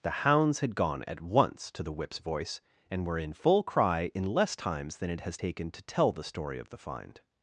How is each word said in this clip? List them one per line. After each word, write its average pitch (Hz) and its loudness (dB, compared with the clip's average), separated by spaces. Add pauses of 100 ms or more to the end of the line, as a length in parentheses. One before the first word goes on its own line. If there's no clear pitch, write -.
The 82 -2
hounds 147 4
had 117 -2
gone 73 0
at 78 -8
once 95 2
to - -6
the 80 -4
whip's 78 -6
voice, 78 -4 (300)
and 92 -2
were 85 0
in 78 -4
full 190 4
cry 87 2
in 95 0
less 151 0
times 76 -4
than 87 -4
it 85 -4
has 90 -8
taken 85 -4
to - -16
tell 139 2
the 76 -10
story 71 -6
of 60 -10
"the 117 -16
find." 50 -12 (220)